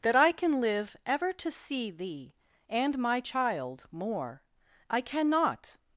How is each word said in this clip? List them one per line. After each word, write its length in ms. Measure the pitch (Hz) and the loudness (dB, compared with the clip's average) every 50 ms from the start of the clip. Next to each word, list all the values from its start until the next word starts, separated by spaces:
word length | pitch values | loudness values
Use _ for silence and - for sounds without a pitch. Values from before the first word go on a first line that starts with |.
That 140 | - 226 233 | 2 6 6
I 160 | 254 294 339 | 8 6 6
can 280 | 339 - 359 330 294 262 | 4 2 2 2 2 4
live 360 | 240 220 208 208 208 202 - - _ | 2 2 2 0 -2 -6 -12 -10 _
ever 260 | - 269 285 349 370 370 | -2 -2 0 0 -4 -4
to 180 | 370 - 339 | -4 -6 -8
see 400 | - - - - 285 262 233 208 | -8 -8 -10 -8 -6 -4 -4 -6
thee 420 | 170 156 180 190 156 143 131 131 _ _ _ _ _ _ _ - | -6 -8 -8 -8 -8 -10 -12 -16 _ _ _ _ _ _ _ -6
and 280 | 208 233 262 285 269 | -2 0 0 0 0
my 220 | 262 240 240 240 | 0 0 0 0
child 680 | 247 247 - - 254 254 240 196 151 131 127 131 131 - - | -2 -2 -4 -2 0 0 0 0 -2 -4 -6 -8 -12 -16 -14
more! 540 | - 165 185 220 226 175 135 120 123 139 _ _ _ _ _ _ _ _ _ _ | -10 -6 -4 -4 -4 -4 -4 -6 -8 -12 _ _ _ _ _ _ _ _ _ _
I 120 | - 247 | -2 -2
cannot! 760 | 254 - 277 311 311 302 311 320 330 277 - - - - - _ _ _ _ | -2 -2 -2 0 2 2 4 4 2 2 0 -4 -12 -20 -20 _ _ _ _